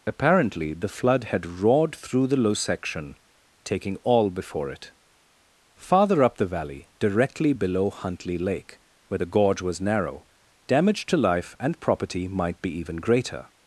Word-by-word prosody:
Apparently 80 Hz, -2 st, +2 dB
the 85 Hz, +6 st, -5 dB
flood 125 Hz, +3 st, +1 dB
had 100 Hz, -5 st, -3 dB
roared 110 Hz, -, +3 dB
through 130 Hz, +1 st, 0 dB
the 140 Hz, +2 st, +1 dB
low 110 Hz, -5 st, +3 dB
section, 75 Hz, -7 st, -4 dB, 0.5 s
taking 95 Hz, -1 st, -4 dB
all 115 Hz, -4 st, +4 dB
before 95 Hz, 0 st, -6 dB
it. -, -, -13 dB, 0.8 s
Farther 190 Hz, -5 st, +4 dB
up 120 Hz, -, +3 dB
the -, -, +1 dB
valley, 80 Hz, -7 st, -8 dB
directly 125 Hz, +8 st, +2 dB
below 95 Hz, -6 st, 0 dB
Huntley 90 Hz, -2 st, -7 dB
Lake 95 Hz, +3 st, -5 dB, 0.3 s
where -, -, -2 dB
the 90 Hz, -, -2 dB
gorge 100 Hz, +1 st, +2 dB
was 90 Hz, 0 st, -4 dB
narrow, 105 Hz, -2 st, -2 dB, 0.4 s
damage 210 Hz, +1 st, +3 dB
to 185 Hz, -, +3 dB
life 90 Hz, -1 st, +1 dB
and -, -, -2 dB
property 90 Hz, 0 st, -2 dB
might 90 Hz, -2 st, -4 dB
be 95 Hz, -, -3 dB
even 85 Hz, -1 st, -8 dB
greater. 120 Hz, +8 st, 0 dB
95 Hz, 155 wpm, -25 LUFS, 90-125 Hz, 0.8 s, all